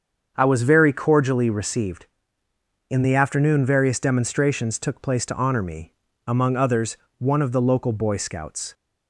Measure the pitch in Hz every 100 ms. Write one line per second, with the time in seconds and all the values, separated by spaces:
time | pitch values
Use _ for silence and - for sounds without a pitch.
0 | _ _ _ - 135 131 120 156 156 139
1 | - 151 131 127 120 104 - 127 101 85
2 | - _ _ _ _ _ _ _ _ 131
3 | 131 135 139 143 147 151 127 139 135 120
4 | 143 127 120 - 143 135 117 - - -
5 | - 123 - - 131 127 90 80 80 _
6 | _ _ - 120 127 127 131 120 110 -
7 | _ _ 123 147 139 127 123 127 127 107
8 | 110 101 - 85 78 - - - _ _